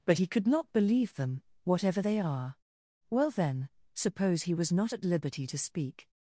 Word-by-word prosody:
"But 175 Hz, -3 st, +5 dB
he 185 Hz, +1 st, +2 dB
could 225 Hz, +4 st, 0 dB
not 310 Hz, +5 st, +2 dB
believe 225 Hz, +1 st, +3 dB
them, 130 Hz, -1 st, -4 dB, 0.2 s
whatever 185 Hz, +2 st, +2 dB
they 210 Hz, +2 st, +1 dB
are." 135 Hz, -7 st, -3 dB, 0.5 s
"Well, 280 Hz, +6 st, +3 dB
then, 140 Hz, -, -1 dB, 0.3 s
suppose 185 Hz, -5 st, +1 dB
he 175 Hz, 0 st, 0 dB
was 170 Hz, 0 st, 0 dB
not 210 Hz, +6 st, +2 dB
at 225 Hz, -5 st, -6 dB
liberty 150 Hz, -6 st, -1 dB
to 145 Hz, +3 st, -6 dB
speak." 140 Hz, -1 st, -4 dB
180 Hz, 185 wpm, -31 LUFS, 150-210 Hz, 0.5 s, But